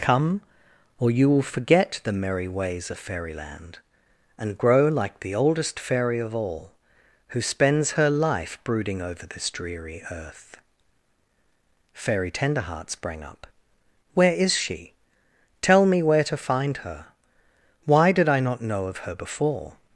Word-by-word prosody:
Come, 155 Hz, +10 st, +2 dB, 0.6 s
or 120 Hz, -1 st, +3 dB
you 135 Hz, +4 st, +4 dB
will 140 Hz, -1 st, +4 dB
forget 160 Hz, +10 st, +2 dB
the 110 Hz, -, -3 dB
merry 95 Hz, -2 st, -3 dB
ways 90 Hz, -2 st, -5 dB
of -, -, -9 dB
Fairyland 80 Hz, -1 st, -11 dB, 0.6 s
and 105 Hz, -3 st, -7 dB
grow 125 Hz, +6 st, +5 dB
like 100 Hz, -10 st, -2 dB
the 95 Hz, +1 st, -7 dB
Oldest 155 Hz, +5 st, +1 dB
Fairy 120 Hz, -2 st, -1 dB
of 115 Hz, -1 st, -5 dB
All, 110 Hz, -8 st, -6 dB, 0.6 s
who 120 Hz, -, -4 dB
spends 145 Hz, +4 st, +2 dB
her 150 Hz, -2 st, +3 dB
life 150 Hz, +1 st, -1 dB
brooding 105 Hz, -6 st, -3 dB
over 90 Hz, 0 st, -10 dB
this -, -, -5 dB
dreary 85 Hz, -2 st, -10 dB
earth." 80 Hz, -4 st, -15 dB, 1.4 s
Fairy 90 Hz, -1 st, -2 dB
Tenderheart 90 Hz, -, -3 dB
sprang 80 Hz, -1 st, -8 dB
up. 70 Hz, -2 st, -17 dB, 0.7 s
"Where 180 Hz, -1 st, +6 dB
is 185 Hz, +1 st, +3 dB
she? -, -, -4 dB, 0.7 s
Tell 190 Hz, +1 st, +7 dB
me 185 Hz, -2 st, +4 dB
where 155 Hz, -1 st, +4 dB
to 150 Hz, +1 st, -4 dB
find 135 Hz, +1 st, -2 dB
her. 80 Hz, -4 st, -12 dB, 0.8 s
Why 155 Hz, +5 st, +7 dB
did 180 Hz, -3 st, +3 dB
I 140 Hz, -2 st, +4 dB
not 125 Hz, -2 st, -2 dB
know 105 Hz, -4 st, -4 dB
of 95 Hz, -, -10 dB
her -, -, -7 dB
before? 150 Hz, -1 st, -4 dB
120 Hz, 145 wpm, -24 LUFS, 90-150 Hz, 1.4 s, Tell